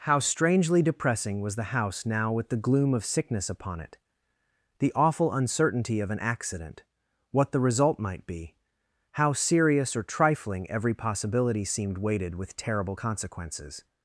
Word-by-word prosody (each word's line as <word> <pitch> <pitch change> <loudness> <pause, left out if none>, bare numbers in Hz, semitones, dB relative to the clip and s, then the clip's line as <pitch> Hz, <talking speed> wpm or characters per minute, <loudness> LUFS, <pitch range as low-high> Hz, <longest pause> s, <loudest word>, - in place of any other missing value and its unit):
How 145 -1 +5
strangely 170 +5 +4
depressing 115 -10 0
was 105 -1 -4
the 115 +1 -4
house 105 -1 -2
now 110 0 0
with 115 0 -3
the 125 - -1
gloom 135 +4 +3
of 110 -5 -3
sickness 120 - -2
upon 90 -1 -9
it! 80 - -15 0.8
The 140 - +2
awful 160 +3 +3
uncertainty 125 -4 +1
of 100 -2 -3
an 105 -1 -4
accident, 95 -8 -5 0.5
what 140 +1 +3
the 140 - +1
result 130 +5 +3
might 100 -4 -6
be, 85 -3 -11 0.6
how 150 -1 +2
serious 145 -1 +3
or 115 - -3
trifling 110 - 0
every 115 +1 -1
possibility 110 +1 -1
seemed 100 0 -3
weighted 100 -4 -3
with 95 +1 -10
terrible 100 -4 -3
consequences. 95 -6 -7
115 Hz, 155 wpm, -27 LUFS, 100-140 Hz, 0.8 s, How